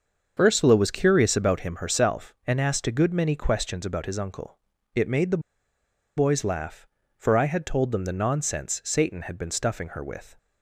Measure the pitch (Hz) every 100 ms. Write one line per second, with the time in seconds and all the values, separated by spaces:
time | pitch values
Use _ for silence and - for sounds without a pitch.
0 | _ _ _ - 196 - 143 110 101 -
1 | 185 190 110 104 98 90 87 85 85 -
2 | 117 - - _ - 127 139 139 - 117
3 | 175 175 156 147 - 110 - 92 92 90
4 | 87 101 98 - - _ _ _ _ 120
5 | 110 131 185 180 - _ _ _ _ _
6 | _ - 139 143 101 85 76 - _ _
7 | _ _ - 113 143 175 - 135 131 107
8 | 90 92 110 147 - 80 65 - - -
9 | 156 90 80 87 85 - 117 - 85 80
10 | 71 - - _ _ _